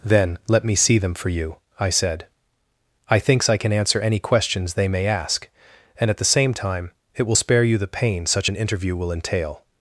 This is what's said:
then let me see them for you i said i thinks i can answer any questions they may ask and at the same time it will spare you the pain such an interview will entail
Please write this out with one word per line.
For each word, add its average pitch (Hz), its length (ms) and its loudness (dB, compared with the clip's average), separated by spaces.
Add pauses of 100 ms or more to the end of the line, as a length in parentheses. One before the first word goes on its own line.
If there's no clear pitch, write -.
then 98 440 2
let 110 160 2
me 107 120 0
see 113 220 4
them 95 160 0
for - 160 -4
you 80 280 -4 (220)
i 98 100 0
said 85 360 -2 (840)
i 110 100 6
thinks 127 300 2
i 110 80 2
can 104 160 0
answer 104 260 0
any 107 200 0
questions 95 540 0
they 98 140 0
may 95 180 -2
ask 98 440 -4 (500)
and 117 100 2
at 107 80 0
the - 80 -4
same 135 280 2
time 92 380 -6 (240)
it 123 80 -2
will 110 120 2
spare 120 300 4
you 113 140 2
the 98 100 -2
pain 92 380 -2
such - 260 -2
an 98 80 -2
interview 95 380 -2
will 87 180 -4
entail 82 500 -4 (180)